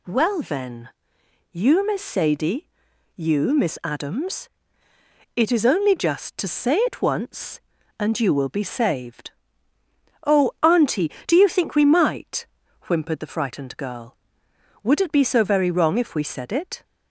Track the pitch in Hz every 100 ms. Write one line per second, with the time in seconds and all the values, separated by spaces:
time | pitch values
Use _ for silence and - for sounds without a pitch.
0 | - 214 349 392 180 139 127 120 120 _
1 | _ _ _ _ _ 170 226 339 403 403
2 | - 196 156 147 156 247 _ _ _ _
3 | _ - 160 147 165 302 175 - 156 147
4 | 143 208 370 - - _ _ _ _ _
5 | _ _ _ - 214 240 226 349 415 381
6 | 165 143 - - 185 - 247 339 494 -
7 | 151 139 233 - - - _ _ _ -
8 | 208 220 220 139 135 202 202 - 220 135
9 | 123 - - _ _ _ _ _ _ _
10 | _ _ - 302 277 _ 320 349 285 -
11 | 160 - - 339 392 - 311 294 285 339
12 | 262 143 - - - _ _ _ - 165
13 | 156 160 147 - 135 - 131 - 135 123
14 | 117 _ _ _ _ _ _ _ 208 285
15 | 381 285 269 240 196 196 180 175 160 196
16 | 233 156 147 - 123 254 370 - _ _
17 | _